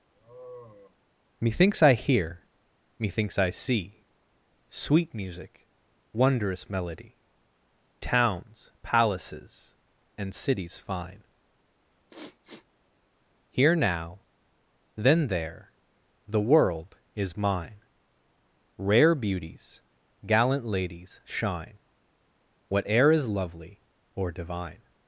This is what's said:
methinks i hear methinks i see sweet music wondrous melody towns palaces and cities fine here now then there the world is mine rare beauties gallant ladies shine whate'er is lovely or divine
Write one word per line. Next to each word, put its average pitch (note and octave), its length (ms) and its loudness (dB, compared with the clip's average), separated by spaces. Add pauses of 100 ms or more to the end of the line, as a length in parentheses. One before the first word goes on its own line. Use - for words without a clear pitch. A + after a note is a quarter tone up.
(1400)
methinks F3 400 0
i C#3+ 120 8
hear F2 540 -2 (500)
methinks G#2 400 -4
i F#2+ 120 2
see - 540 -4 (640)
sweet - 460 0
music F#2 560 -10 (420)
wondrous A2 560 0
melody F2+ 540 -6 (800)
towns - 720 -2 (100)
palaces - 920 -2 (440)
and G2 160 -6
cities G2 420 -2
fine F2+ 480 -8 (2250)
here D3+ 260 2
now F2+ 440 -2 (760)
then C#3 340 2
there E2+ 440 -6 (540)
the G#2 140 2
world G#2 560 2 (180)
is G2 220 -4
mine G2+ 460 -4 (960)
rare A2+ 380 4
beauties F#2+ 680 -4 (440)
gallant A#2 380 2
ladies F2+ 580 -4
shine F2+ 560 -6 (880)
whate'er A2+ 460 4
is D3 160 0
lovely F2 520 -6 (360)
or F#2 160 -2
divine E2+ 480 -8 (260)